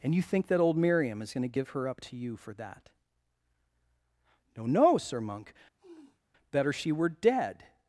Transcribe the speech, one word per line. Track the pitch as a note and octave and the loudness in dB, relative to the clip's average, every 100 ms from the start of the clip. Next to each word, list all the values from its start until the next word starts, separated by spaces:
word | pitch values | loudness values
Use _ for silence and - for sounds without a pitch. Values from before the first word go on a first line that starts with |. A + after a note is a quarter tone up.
And | C3 | 2
you | E3+ | 0
think | F3+ G3 - | 2 -2 2
that | F3 | 2
old | E3+ D#3+ | 4 4
Miriam | E3+ E3+ C3 G#2+ | 4 4 0 -4
is | G#2+ | -6
going | C3 | -4
to | B2 B2+ | -2 -2
give | C3+ | -4
her | C#3 C3 | -6 -6
up | B2 | -6
to | - B2 | -12 -10
you | A#2+ A2 | -8 -10
for | - | -14
that? | G#2+ G#2+ - _ _ _ _ _ _ _ _ _ _ _ _ _ _ _ _ _ | -14 -14 -16 _ _ _ _ _ _ _ _ _ _ _ _ _ _ _ _ _
No, | - | -8
no, | A2+ E3 D#4+ C4 | 0 6 6 4
sir | - B2 | -2 -8
monk! | A2 G2+ G#2+ - - _ F#4 D#4+ C#4 _ _ _ _ | -8 -10 -14 -20 -20 _ -20 -20 -20 _ _ _ _
Better | C#3+ C#3 | 0 0
she | C#3 D#3+ | -2 -2
were | D3+ E3+ | 0 -2
dead! | D#3+ A3 B3+ G#2+ F2+ - _ | 2 2 2 -4 -8 -20 _